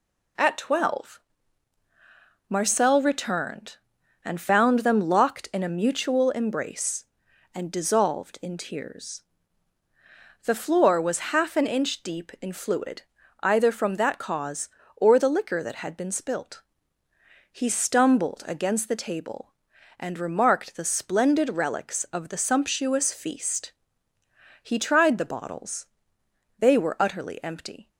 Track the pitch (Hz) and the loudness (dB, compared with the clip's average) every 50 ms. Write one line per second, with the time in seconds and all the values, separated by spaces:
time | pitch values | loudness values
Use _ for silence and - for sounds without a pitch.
0 | _ _ _ _ _ _ _ - 294 311 - - - - 269 339 - - - - | _ _ _ _ _ _ _ 0 0 0 0 -2 -2 -2 0 0 0 -2 -2 -4
1 | - - - _ _ _ _ _ _ _ _ _ _ _ _ _ _ _ _ _ | -10 -14 -20 _ _ _ _ _ _ _ _ _ _ _ _ _ _ _ _ _
2 | _ _ - _ _ _ _ _ _ _ 196 202 220 - - - 247 254 277 285 | _ _ -20 _ _ _ _ _ _ _ -2 -2 0 0 2 2 4 4 4 4
3 | 262 285 277 277 - 233 185 175 143 - - - 214 - - _ _ _ _ _ | 4 2 -2 -2 -4 -4 -4 -4 -4 -6 -10 -14 -18 -20 -20 _ _ _ _ _
4 | _ _ _ _ _ 170 170 170 - - 196 202 226 247 247 233 226 233 233 220 | _ _ _ _ _ -8 -8 -6 0 4 4 6 6 6 4 4 4 4 2 4
5 | 180 160 180 196 247 277 - - - - - 190 185 175 170 175 202 254 277 - | 2 4 4 4 4 4 0 -10 -14 -8 -4 -4 -4 -2 -2 0 0 0 0 0
6 | - 285 254 262 254 262 - 233 233 220 - 156 131 - - - - - - - | -2 0 2 2 2 2 0 0 -2 -2 -2 -2 -4 -6 -8 -6 -6 -6 -6 -8
7 | - _ _ _ _ _ _ _ _ _ _ 185 180 165 175 180 160 - 214 220 | -12 _ _ _ _ _ _ _ _ _ _ -8 -8 -6 -6 -4 -2 2 4 4
8 | 208 170 147 - - - - - - 180 175 170 - - 175 147 - - - - | 4 4 0 -4 -10 -14 -16 -12 -10 -10 -10 -10 -10 -10 -10 -10 -10 -12 -14 -16
9 | - - - - _ _ _ _ _ _ _ _ _ _ _ _ _ _ _ _ | -14 -14 -14 -16 _ _ _ _ _ _ _ _ _ _ _ _ _ _ _ _
10 | _ _ - - - - _ _ _ - 226 220 - - 320 359 330 202 180 170 | _ _ -20 -20 -20 -20 _ _ _ -2 -2 -2 0 0 4 6 6 6 6 4
11 | 165 175 170 - - - - 311 330 320 - 320 285 - 240 262 277 269 - - | 0 -2 -2 -4 -6 0 0 0 0 2 0 0 0 0 0 -2 -2 -2 -4 -8
12 | _ 190 165 165 170 - - _ - 190 180 - - - 185 - - - - - | _ -8 -8 -8 -10 -14 -16 _ -10 -10 -10 -8 -4 -2 -2 -2 -2 -8 -12 -14
13 | _ _ _ _ _ _ _ _ - 185 208 220 226 233 226 - 226 196 190 185 | _ _ _ _ _ _ _ _ 0 2 2 4 4 2 2 2 -2 -2 0 0
14 | 220 262 - _ - - 175 151 143 143 147 - - - _ _ _ _ _ _ | 0 -2 -2 _ -8 -6 -6 -4 -4 -6 -8 -8 -10 -12 _ _ _ _ _ _
15 | - 214 240 254 - 269 285 370 - - 185 165 - - - - - 170 165 - | 6 8 8 8 6 2 0 0 -2 -2 -6 -6 -6 -8 -10 -8 -10 -10 -8 -8
16 | 180 185 196 - - - 247 156 - _ - - _ _ _ _ _ _ _ _ | -8 -8 -8 -8 -6 -6 -6 -6 -8 _ -20 -20 _ _ _ _ _ _ _ _
17 | _ _ _ _ _ _ _ _ _ _ _ - 247 233 - - - - - 247 | _ _ _ _ _ _ _ _ _ _ _ -4 -4 -2 -2 -2 -2 2 4 4
18 | 254 262 262 233 175 143 - - - - 170 156 185 185 214 226 - - 233 220 | 6 6 4 4 2 -2 -6 -10 -10 -10 -6 -4 -2 -2 -2 -2 -2 -4 -6 -6
19 | - 220 175 160 160 - - - - _ _ _ _ _ _ _ _ _ _ - | -4 -8 -8 -8 -8 -10 -14 -14 -16 _ _ _ _ _ _ _ _ _ _ -12
20 | - 180 180 165 175 170 170 185 233 254 196 175 - - _ - 165 - - - | -10 -10 -6 -6 -6 -4 0 2 4 4 4 2 -2 -14 _ -8 -6 -4 -4 -4
21 | - - 185 208 247 285 294 302 311 269 175 165 160 143 113 - - - - - | -4 0 2 4 4 4 4 4 2 0 0 -2 -2 -2 -4 -6 -8 -8 -8 -8
22 | - _ - 180 160 160 - - - - 254 269 285 - - - 277 262 262 269 | -8 _ -6 -8 -8 -6 -6 -6 0 2 2 2 2 0 -4 -2 -2 0 0 0
23 | 269 - - - - 320 - - - - - - - - _ _ _ _ _ _ | -2 -2 -4 -6 -10 -10 -10 -6 -6 -6 -6 -6 -8 -12 _ _ _ _ _ _
24 | _ _ _ _ _ _ _ _ _ - - _ _ - 233 233 - - 294 311 | _ _ _ _ _ _ _ _ _ -20 -20 _ _ -6 -4 -4 -2 2 4 4
25 | 339 320 247 190 165 160 - 120 - - - - - - - - - _ _ _ | 6 4 2 0 -4 -6 -6 -10 -10 -10 -12 -12 -12 -12 -12 -12 -14 _ _ _
26 | _ _ _ _ _ _ _ _ _ _ _ _ 220 247 285 240 165 160 - - | _ _ _ _ _ _ _ _ _ _ _ _ 4 4 4 4 2 -2 0 0
27 | 196 196 - 190 - - - - - 165 165 160 _ - - - - _ _ | -2 -2 -2 -6 -10 -10 -12 -10 -10 -10 -12 -10 _ -16 -18 -18 -20 _ _